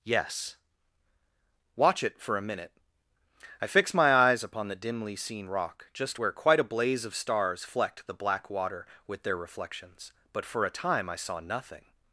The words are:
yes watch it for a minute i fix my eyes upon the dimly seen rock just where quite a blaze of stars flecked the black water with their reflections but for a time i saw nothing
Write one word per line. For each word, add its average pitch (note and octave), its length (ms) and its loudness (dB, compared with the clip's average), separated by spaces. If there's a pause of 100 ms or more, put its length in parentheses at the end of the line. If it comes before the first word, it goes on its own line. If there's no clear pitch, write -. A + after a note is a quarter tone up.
yes - 540 -2 (1160)
watch D#3+ 280 4
it - 160 -4
for G#2+ 180 -2
a G2 40 -2
minute G2 320 -8 (880)
i G#2+ 60 -2
fix F#3+ 260 2
my D3+ 200 6
eyes B2+ 300 8
upon G#2+ 240 -6
the G2+ 80 -6
dimly G#2+ 400 -6
seen G2+ 320 -8
rock F#2 460 -4
just - 260 -6
where A2 140 0
quite D#3 280 6
a D3 40 2
blaze A#2+ 420 0
of G#2 100 -10
stars G2 500 0
flecked - 420 -2
the F#2+ 60 -10
black F#2+ 360 -2
water F#2 380 -4 (200)
with G2 160 -8
their G2 140 0
reflections F2 760 -12 (200)
but G2+ 120 -4
for A2 200 -2
a F#2 60 -2
time B2+ 380 -2
i F2 60 -6
saw F2 240 -8
nothing F2 480 -8 (260)